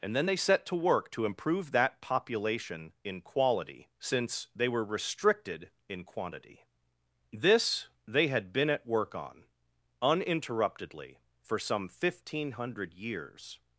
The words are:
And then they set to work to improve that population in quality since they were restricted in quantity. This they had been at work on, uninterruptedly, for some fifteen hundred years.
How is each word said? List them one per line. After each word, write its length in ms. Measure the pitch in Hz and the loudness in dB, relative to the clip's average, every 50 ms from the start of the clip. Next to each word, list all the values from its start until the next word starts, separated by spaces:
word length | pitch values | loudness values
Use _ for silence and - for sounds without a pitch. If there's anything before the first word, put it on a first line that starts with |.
| - | -4
And 120 | 98 113 | 0 0
then 120 | 131 160 | 0 2
they 100 | 190 190 | 2 0
set 300 | 180 - - 190 - - | 0 4 4 4 4 4
to 80 | - 180 | -2 -2
work 360 | 175 165 180 147 110 - - | 2 4 4 4 4 2 -2
to 140 | - - 113 | -4 -2 -2
improve 460 | 104 95 - - 156 165 196 180 143 | -2 -2 -2 0 0 0 0 -2 2
that 280 | 127 120 127 131 - _ | 4 4 4 4 2 _
population 920 | - - 127 127 - - 117 107 101 110 113 113 - - 87 80 80 80 _ _ _ | -4 -2 -2 -2 0 -2 -4 -2 0 0 -2 -2 -4 -8 -10 -10 -10 -16 _ _ _
in 180 | 101 95 90 | -8 -8 -8
quality 680 | - - - 135 131 131 117 95 82 - 67 60 - _ _ _ | -10 -4 0 2 4 4 2 2 -2 -6 -12 -18 -20 _ _ _
since 480 | - - 135 127 120 113 - - - _ _ | -4 -2 0 0 0 -2 -6 -8 -8 _ _
they 120 | - 120 | -2 0
were 160 | 123 120 117 110 | 0 2 0 -2
restricted 840 | 101 107 101 - - - - - 208 208 208 _ 95 82 80 82 - _ _ _ - | -2 -2 -4 -2 -4 -6 2 4 4 4 4 _ -10 -10 -10 -10 -18 _ _ _ -10
in 140 | 98 90 87 | -10 -10 -10
quantity. 600 | - - 113 92 87 78 73 - - - - _ _ _ _ _ _ _ _ _ _ _ _ _ _ | -10 -8 -8 -6 -6 -8 -12 -16 -18 -20 -20 _ _ _ _ _ _ _ _ _ _ _ _ _ _
This 560 | - 107 120 180 214 233 - - - - - - _ _ _ | -10 0 4 4 6 6 4 0 -2 -2 -6 -12 _ _ _
they 200 | - 110 143 165 | 0 2 2 2
had 240 | 143 135 117 98 92 | 4 2 0 -2 0
been 180 | 92 131 147 151 | -2 0 2 2
at 160 | 147 - _ | 0 -2 _
work 260 | 120 113 110 104 - - | 0 0 0 0 0 -6
on, 300 | 90 73 64 64 73 - _ _ _ _ _ _ _ _ _ _ _ | -10 -10 -10 -14 -20 -20 _ _ _ _ _ _ _ _ _ _ _
uninterruptedly, 1160 | 123 139 160 180 - - 170 160 - - 120 113 107 95 - - 95 76 - 78 69 65 69 _ _ _ _ _ _ | 4 4 4 4 2 0 -2 -2 -2 -4 0 2 2 2 0 -6 -12 -12 -10 -14 -14 -14 -16 _ _ _ _ _ _
for 160 | - 110 101 | -4 -2 -2
some 280 | - - 113 104 98 | 0 -2 -2 -2 -2
fifteen 640 | 90 - - - 180 233 - _ - - 151 147 143 | -6 -6 -2 -2 -2 -2 -4 _ -8 -6 -6 -4 -6
hundred 420 | 117 110 120 123 113 104 98 82 87 | -6 -6 -6 -6 -6 -6 -8 -8 -8
years. 680 | 90 104 117 110 85 71 65 - - - - - - _ _ _ | -10 -8 -6 -6 -6 -8 -12 -16 -18 -16 -18 -18 -18 _ _ _